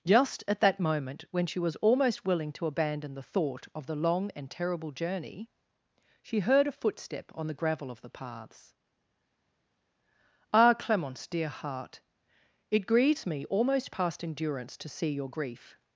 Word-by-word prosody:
Just 235 +9 +5
at 205 0 0
that 195 -2 +6
moment, 150 -5 -2
when 180 -1 +1
she 175 - -4
was 170 -3 0
almost 245 0 +3
willing 165 -5 0
to 165 - -4
abandon 150 -2 -2
the 135 -1 -12
thought 145 -10 -2
of 155 -3 -9
the 155 - -4
long 175 +6 +1
and 140 -2 -10
terrible 170 0 -4
journey, 185 - -5 0.7
she 225 -3 -2
heard 270 +8 +5
a 280 - -8
footstep 215 - -4
on 160 -1 -5
the 155 - -5
gravel 155 -3 -2
of 120 0 -13
the 120 - -15
paths." 120 -4 -13 1.8
Ah, 235 +2 +9
Clemence, 190 - -2
dear 165 -3 -2
heart, 135 -3 -8 0.7
it 215 -3 +3
grieves 255 +6 +4
me 150 -6 -4
almost 255 - +1
past 175 -2 -2
endurance 150 -6 -5
to 155 - -10
see 150 +2 -3
your 140 -2 -5
grief. 130 -3 -8
165 Hz, 160 wpm, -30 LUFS, 145-205 Hz, 1.8 s, Ah